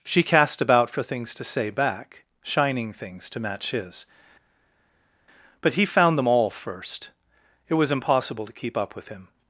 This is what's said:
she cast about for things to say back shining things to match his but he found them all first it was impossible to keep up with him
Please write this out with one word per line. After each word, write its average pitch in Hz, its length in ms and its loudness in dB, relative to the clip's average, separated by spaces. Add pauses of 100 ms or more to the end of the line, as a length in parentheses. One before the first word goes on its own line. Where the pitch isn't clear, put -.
she - 200 2
cast 151 380 4
about 120 280 4
for 135 140 -6
things 120 320 -8
to - 80 -10
say 110 260 -4
back 110 540 -6 (180)
shining 131 500 -2
things 92 400 -12
to - 80 -8
match 101 320 -6
his 95 340 -6 (1600)
but 160 140 2
he 202 100 2
found 170 340 4
them 127 80 0
all 120 240 4
first - 600 -12 (580)
it 160 60 0
was 147 180 2
impossible 127 520 0
to 104 60 -16
keep - 260 -8
up 104 160 -4
with - 140 -14
him 95 220 -18 (200)